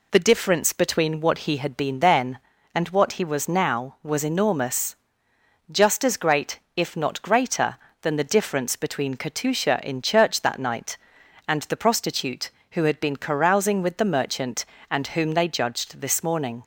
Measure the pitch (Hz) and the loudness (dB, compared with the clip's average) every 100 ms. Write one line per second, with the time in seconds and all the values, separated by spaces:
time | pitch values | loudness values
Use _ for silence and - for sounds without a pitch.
0 | _ 196 175 226 - 165 - - 175 - | _ 4 6 4 4 2 2 0 0 2
1 | 156 156 160 156 - 143 143 127 139 131 | 0 2 0 0 -2 -2 -4 -4 -4 4
2 | 180 156 127 127 _ _ _ 170 170 190 | 6 6 2 -8 _ _ _ -4 0 2
3 | 196 - 170 147 - 175 170 120 131 _ | 0 0 -4 -2 -2 0 0 -2 -6 _
4 | 151 151 151 170 214 160 127 - - - | -4 -2 0 0 2 2 -2 -2 -6 -10
5 | _ _ _ _ _ _ - 160 208 - | _ _ _ _ _ _ -8 2 4 4
6 | 262 - 165 147 - - _ - 170 175 | -2 0 0 0 -2 -14 _ -4 -4 -2
7 | 147 - 165 226 262 - 123 123 _ _ | -4 -6 0 0 0 -2 -2 -4 _ _
8 | 165 151 143 214 - 139 120 - 151 - | -4 -2 2 0 2 -4 -4 -4 -6 -4
9 | 139 127 151 - 131 - - 123 - 131 | -4 -4 -8 -4 -2 0 0 0 -2 -6
10 | - 220 220 - 131 - 131 117 - - | 2 4 4 2 -2 -2 -4 -4 -8 -14
11 | _ _ _ - - 151 - 156 - - | _ _ _ -12 -4 -4 -2 0 0 0
12 | - - 139 123 - _ _ - 156 147 | -4 -6 -6 -8 -10 _ _ 0 0 2
13 | 151 139 - 143 165 202 196 202 175 170 | -2 -4 -4 2 4 4 2 0 -2 -2
14 | 208 143 - - 127 113 - - - 147 | 0 0 -2 -4 -4 -6 -10 -18 -6 -4
15 | 135 170 156 160 175 - 120 120 - 147 | -2 -2 0 0 0 -2 -4 -4 -10 -8
16 | 135 - 165 165 131 117 | -4 -2 -2 -2 -4 -8